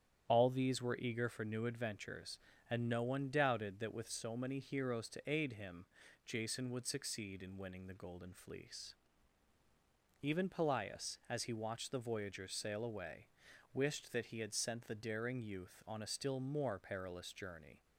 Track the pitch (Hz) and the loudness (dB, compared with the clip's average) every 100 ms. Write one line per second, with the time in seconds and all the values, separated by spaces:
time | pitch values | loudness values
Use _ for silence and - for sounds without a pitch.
0 | _ _ - 117 127 127 131 123 123 120 | _ _ 6 8 10 6 2 2 0 0
1 | 123 113 120 - 110 110 117 117 117 104 | 0 0 0 0 -2 0 0 0 -2 -2
2 | - - - - - - - 120 117 117 | -8 -8 -10 -12 -16 -20 -2 2 4 4
3 | 120 139 139 147 139 117 104 98 110 92 | 4 2 4 6 6 6 0 -2 -2 -2
4 | - - 117 117 127 135 127 139 131 117 | -4 -4 -4 -2 -2 -2 -2 0 2 0
5 | 107 - - 156 147 107 98 87 90 - | -2 -6 0 0 0 -2 -8 -10 -14 -20
6 | - - - 120 110 - 127 123 - - | -20 -18 -4 -2 0 -2 -2 -2 -2 -4
7 | - - 104 95 92 95 95 92 92 92 | -4 -4 -4 -6 -8 -6 -6 -6 -8 -8
8 | 92 90 90 92 - 92 82 - - - | -8 -8 -10 -12 -10 -10 -8 -10 -12 -14
9 | _ _ _ _ _ _ _ _ _ _ | _ _ _ _ _ _ _ _ _ _
10 | _ _ 139 160 190 - 160 127 98 - | _ _ 2 2 2 4 4 4 2 -4
11 | - - - 120 - 110 110 117 - 131 | -6 -8 -2 -2 0 -2 -2 -2 -2 -2
12 | 117 110 101 95 92 - 107 104 117 104 | 0 0 0 -4 -4 -4 -2 0 0 -2
13 | 85 - - - - - - 131 143 - | -4 -8 -14 -20 -20 -20 -4 2 4 2
14 | - 123 107 113 107 - - 117 - 110 | 0 -2 0 -4 -2 0 0 -2 -4 -4
15 | 113 110 120 127 110 95 90 - - 110 | 0 0 0 -2 -2 -4 -6 -12 -6 -6
16 | 107 - 139 131 131 147 135 95 - 98 | -4 0 0 2 2 2 2 0 -2 -2
17 | 92 90 - - 95 82 71 - _ | -2 -4 -8 -8 -8 -8 -14 -18 _